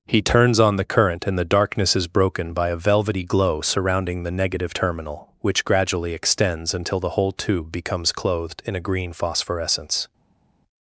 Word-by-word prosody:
He 110 - +3
turns 120 +1 +5
on 105 -2 +6
the 95 0 -1
current 95 -7 +1
and 95 -2 -1
the 90 - 0
darkness 100 0 +3
is 90 -3 0
broken 90 -2 0
by 85 0 0
a 85 - -2
velvety 105 +1 +1
glow 95 -4 +1
surrounding 95 0 -1
the 85 - -4
negative 90 -1 -3
terminal, 80 -5 -4
which - - +1
gradually 90 -2 0
extends 85 0 +1
until 90 +1 -3
the 95 - -4
whole 95 -2 0
tube 85 -4 -3
becomes 85 0 -1
clothed 85 -1 -4
in - - -5
a 90 - -5
green 95 -1 -4
phosphorescence. 85 0 -1
90 Hz, 170 wpm, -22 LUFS, 85-95 Hz, -, on